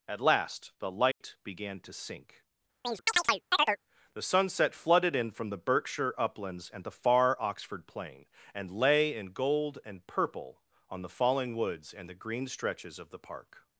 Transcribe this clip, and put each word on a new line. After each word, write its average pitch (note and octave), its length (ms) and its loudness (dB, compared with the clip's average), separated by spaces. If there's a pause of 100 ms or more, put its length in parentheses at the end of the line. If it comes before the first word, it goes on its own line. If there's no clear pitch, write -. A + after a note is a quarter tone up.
At G#2 140 -6
last B2+ 580 2
the G2 120 -4
light B2 520 0
began G2 380 -8
to - 120 -16
sink. - 500 -14 (1700)
The G#2+ 100 -8
sunset F3+ 520 4
flooded E3+ 420 4
in A2+ 160 0
from G#2+ 180 -6
the G2 80 -4
Berkshire C3 600 0
uplands G2 520 -4
and F#2+ 140 -12
the G#2+ 80 -8
far B2+ 480 6
Oxford G2+ 460 -6
plain, C#2+ 420 -12 (260)
and G2 160 -8
lay C#3+ 440 2
in G2 180 -10
gold C#3+ 520 -2
and G2 220 -14
purple F2 560 -4 (280)
on F#2 120 -8
the F#2 80 -8
falling B2+ 460 0
woods F2+ 380 -4
and F#2 140 -12
the F2+ 60 -14
green A2+ 340 -6
stretches F#2 520 -6
of E2+ 100 -14
the F#2 100 -14
park. - 460 -16 (140)